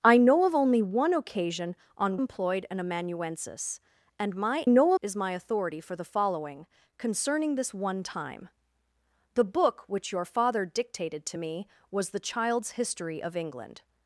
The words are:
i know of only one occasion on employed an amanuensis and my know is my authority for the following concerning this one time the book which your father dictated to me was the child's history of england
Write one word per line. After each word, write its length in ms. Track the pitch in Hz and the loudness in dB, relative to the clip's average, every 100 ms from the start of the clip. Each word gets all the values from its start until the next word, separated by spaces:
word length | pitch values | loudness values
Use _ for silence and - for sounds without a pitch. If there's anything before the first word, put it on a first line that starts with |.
i 140 | 226 240 | 10 8
know 280 | 247 311 | 8 8
of 100 | 370 | 6
only 260 | 311 269 240 | 4 4 2
one 320 | 196 214 311 | 2 0 2
occasion 640 | 349 - 202 170 170 175 180 _ | 0 -2 -4 -4 -4 -8 -10 _
on 220 | - 196 | -4 -2
employed 500 | 190 262 - 180 190 185 | 0 -4 -2 -2 -2 -4
an 80 | 190 | -6
amanuensis 1000 | 180 175 175 170 165 165 - - - - _ _ _ _ | -4 -4 -4 -6 -6 -6 -10 -10 -10 -12 _ _ _ _
and 180 | 208 | -6
my 300 | 185 208 285 247 | -2 -2 0 4
know 280 | 247 330 370 | 6 6 4
is 160 | 208 196 | 0 -4
my 160 | 190 | -4
authority 480 | 180 - 220 175 156 | -4 -4 -2 -2 -6
for 160 | - 180 | -10 -10
the 80 | |
following 640 | 175 208 202 170 147 139 165 _ _ _ | -4 0 0 0 -6 -12 -20 _ _ _
concerning 560 | 233 202 277 302 311 | -4 -2 -2 0 0
this 180 | 269 254 | -2 -4
one 300 | 196 196 190 | -4 -4 -4
time 480 | 180 175 143 - 180 _ _ _ _ _ _ _ _ - | -6 -8 -8 -12 -18 _ _ _ _ _ _ _ _ 0
the 80 | |
book 400 | 202 320 311 - - | 2 4 4 2 -6
which 260 | 196 - | -6 -2
your 140 | 185 175 | -4 -2
father 400 | 233 247 226 185 | 0 2 0 -2
dictated 580 | 220 240 - 165 156 - | -4 -4 -6 -8 -6 -8
to 120 | 170 | -8
me 320 | 165 160 202 _ _ | -6 -8 -10 _ _
was 220 | 202 190 | -4 -4
the 80 | 196 | -6
child's 520 | - 240 233 233 220 - | -6 -2 0 0 -2 -6
history 420 | 240 - 165 160 | -4 -4 -8 -6
of 140 | 170 175 | -6 -4
england 460 | 160 123 107 - _ _ | -6 -8 -14 -18 _ _